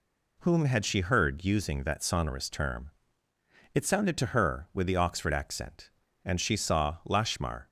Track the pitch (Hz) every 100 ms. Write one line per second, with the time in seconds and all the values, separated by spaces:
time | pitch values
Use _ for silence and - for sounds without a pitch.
0 | _ _ _ _ 175 170 147 123 - 104
1 | 87 120 76 69 92 104 85 71 67 71
2 | - 87 78 65 - - 71 60 65 _
3 | _ _ _ _ _ _ _ 143 - 196
4 | 202 - 117 127 87 64 82 95 90 90
5 | 87 - - 73 - - - - - _
6 | _ _ 98 90 - - - 82 76 80
7 | - 101 110 - 62 60 -